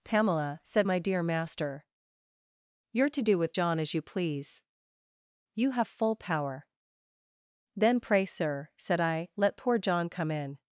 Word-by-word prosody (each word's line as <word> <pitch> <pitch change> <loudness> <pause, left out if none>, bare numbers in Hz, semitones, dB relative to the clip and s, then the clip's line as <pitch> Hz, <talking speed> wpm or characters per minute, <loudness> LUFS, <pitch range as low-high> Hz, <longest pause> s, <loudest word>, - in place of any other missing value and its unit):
Pamela, 165 -9 +1
said 210 -2 +2
my 185 -2 +2
dear 180 0 0
master, 160 -3 -2 1.1
you're 260 +5 +3
to 285 -3 -2
do 210 -3 +5
with 165 -1 -1
John 170 -3 +1
as 155 0 -1
you 160 - 0
please. 150 -5 -4 0.9
You 255 +5 +2
have 235 -3 0
full 220 -1 0
power. 145 -8 -4 1.1
Then 230 +3 +5
pray, 200 -4 +3
sir, 150 -5 -4
said 175 -2 0
I, 165 +1 0
let 200 -1 +2
poor 245 -2 +2
John 175 -4 +1
come 170 -2 -4
in. 145 -2 -5
175 Hz, 150 wpm, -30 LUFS, 155-210 Hz, 1.1 s, do